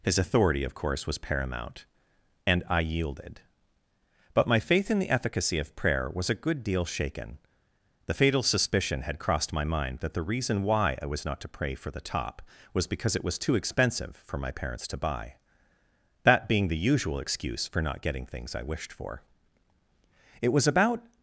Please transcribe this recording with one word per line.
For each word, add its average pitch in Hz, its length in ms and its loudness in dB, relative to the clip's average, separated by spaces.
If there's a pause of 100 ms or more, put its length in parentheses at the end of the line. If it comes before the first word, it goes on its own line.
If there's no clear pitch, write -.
His 95 140 2
authority, 87 460 4
of 65 100 -4
course, 69 320 -4
was 76 120 -4
Paramount, 64 680 -6 (640)
and 90 200 4
I 85 140 2
yielded; 80 600 -4 (920)
but - 140 4
my 117 120 6
faith 190 300 2
in 220 80 2
the 190 140 0
efficacy - 480 0
of - 160 -6
prayer 67 360 0
was 92 160 -4
a 110 140 -2
good 151 220 -2
deal 92 220 0
shaken. 64 520 -6 (720)
The - 80 0
fatal 135 280 4
suspicion 92 600 0
had 73 180 -6
crossed - 320 0
my 76 140 0
mind 71 340 -2
that 80 140 -4
the 87 100 -2
reason 107 400 -2
why 101 380 2
I - 40 -6
was 71 200 -4
not 69 160 -4
to - 100 -10
pray 67 240 -4
for - 160 -8
the - 80 -10
top - 420 -6 (320)
was 92 140 2
because - 300 0
it - 80 -4
was - 120 -2
too - 180 2
expensive - 680 0
for - 140 -6
my 65 140 -4
parents - 360 -8
to - 100 -6
buy, 62 360 -4 (880)
that 123 240 6
being 101 220 4
the 80 80 2
usual 82 420 2
excuse - 480 -4
for - 140 0
not 76 200 -2
getting 67 240 -4
things 60 300 -10
I 57 80 -4
wished 78 300 -6
for. 50 300 -10 (1160)
It 120 120 4
was 135 120 6
about 202 380 4 (200)